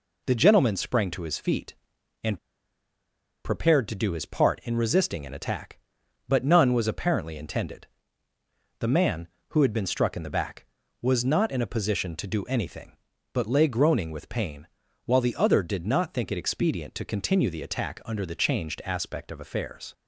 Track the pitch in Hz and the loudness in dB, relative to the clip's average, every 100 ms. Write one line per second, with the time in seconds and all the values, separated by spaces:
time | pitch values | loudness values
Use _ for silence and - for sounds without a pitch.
0 | _ _ - 120 156 214 127 98 - 117 | _ _ -2 4 6 6 4 0 0 0
1 | 95 87 82 - - 117 - _ _ _ | 0 -4 -6 -4 -2 -2 -4 _ _ _
2 | _ _ 113 98 _ _ _ _ _ _ | _ _ -4 -4 _ _ _ _ _ _
3 | _ _ _ _ - 104 165 151 107 98 | _ _ _ _ -4 0 4 2 2 -2
4 | 101 82 - - 143 - - 117 113 160 | -2 -2 -6 0 2 2 -4 -2 2 2
5 | - 85 71 69 - 90 - - _ _ | 0 -6 -8 -8 -6 -6 -8 -20 _ _
6 | _ _ - 131 131 170 127 123 107 - | _ _ -2 0 6 6 6 4 0 0
7 | 175 135 80 76 76 120 85 57 - _ | 0 0 -2 -8 -4 -4 -4 -8 -16 _
8 | _ _ _ _ _ _ _ _ 117 151 | _ _ _ _ _ _ _ _ 0 2
9 | 165 82 85 _ _ 156 139 107 98 - | 2 0 -8 _ _ 2 4 2 -2 0
10 | 113 95 78 90 76 - _ _ _ _ | 0 0 -4 -2 -4 -8 _ _ _ _
11 | 123 127 123 156 214 131 117 113 101 98 | 0 2 2 2 0 -2 -2 -2 0 -2
12 | 90 80 95 104 - 131 87 - - _ | -2 -6 -4 -4 0 -2 -2 -8 -16 _
13 | _ _ _ 123 107 135 156 113 151 135 | _ _ _ -4 0 2 2 4 4 2
14 | 80 78 - 120 90 73 78 _ _ _ | -2 -6 -6 -4 -4 -6 -18 _ _ _
15 | - 127 123 - 208 135 85 95 90 143 | 0 2 2 0 2 4 2 -4 0 0
16 | 180 - 110 90 - - 170 87 73 - | 0 -4 -4 -4 -6 -2 -2 -2 -8 -8
17 | 104 104 - 190 110 80 71 - 87 - | -4 -4 0 2 2 -2 -6 -6 -6 -6
18 | - 107 90 82 - 123 80 - - 90 | -6 -4 -4 -2 -2 0 -4 -6 -4 -4
19 | - 80 - 76 - 110 71 - - _ | -4 -8 -8 -12 -6 -6 -6 -10 -16 _